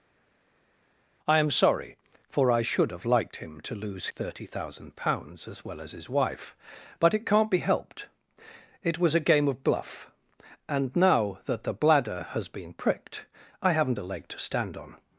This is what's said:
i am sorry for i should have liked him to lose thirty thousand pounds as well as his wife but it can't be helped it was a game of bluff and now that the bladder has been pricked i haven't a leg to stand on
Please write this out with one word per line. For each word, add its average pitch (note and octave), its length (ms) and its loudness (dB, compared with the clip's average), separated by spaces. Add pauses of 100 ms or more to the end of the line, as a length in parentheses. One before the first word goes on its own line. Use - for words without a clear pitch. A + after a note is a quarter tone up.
(1300)
i D#3 120 6
am D3+ 100 2
sorry G2+ 480 2 (300)
for C3 220 2
i A#2+ 120 4
should A#2+ 300 0
have F2+ 140 -10
liked A#2 320 2
him D#2+ 240 -12
to - 140 -8
lose G2+ 320 -6
thirty - 380 -6
thousand D#2 500 -10
pounds F#2+ 520 -6
as A2 180 -14
well E2+ 160 -8
as D#2 100 -10
his D#2+ 180 -14
wife A#2+ 460 -2 (440)
but E3 140 4
it A3 120 -2
can't G#3+ 240 4
be F3+ 100 2
helped - 480 -2 (760)
it E3 160 -2
was E3 160 4
a E3 40 4
game D3 280 4
of C3 160 -2
bluff - 480 -2 (580)
and C#3 260 -2
now B2+ 500 4
that A#2+ 180 -4
the A2+ 100 -2
bladder A#2+ 580 2
has A2 160 -4
been F2 260 -12
pricked - 520 -4 (360)
i F#3 120 2
haven't C3 260 0
a F#2+ 60 -6
leg F#2 260 -8
to - 80 -12
stand G#2 400 -4
on D2 180 -14 (220)